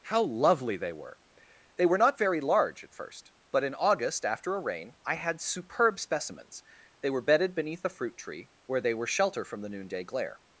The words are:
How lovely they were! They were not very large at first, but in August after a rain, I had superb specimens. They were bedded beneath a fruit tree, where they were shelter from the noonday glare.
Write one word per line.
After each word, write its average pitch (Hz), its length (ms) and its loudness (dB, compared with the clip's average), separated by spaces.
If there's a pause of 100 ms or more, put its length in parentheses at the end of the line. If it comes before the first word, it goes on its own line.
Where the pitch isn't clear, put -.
How 226 200 0
lovely 131 560 2
they 87 140 -4
were! 73 280 -12 (580)
They 180 80 6
were 175 120 4
not 247 200 4
very 185 240 2
large 143 420 2
at - 100 -20
first, - 380 -14 (200)
but 135 120 2
in 139 100 -4
August 156 520 2
after 117 300 -2
a 196 40 -4
rain, 92 460 -6
I 151 100 -2
had 160 240 -4
superb 202 600 0
specimens. - 640 -6 (380)
They 139 80 0
were 135 120 0
bedded 160 340 4
beneath 160 300 -4
a 185 40 0
fruit - 280 -6
tree, 85 340 -12 (140)
where 127 160 0
they 117 120 2
were 117 140 -2
shelter 180 380 0
from 104 160 -8
the 104 80 -8
noonday 95 340 -6
glare. 92 380 -6 (180)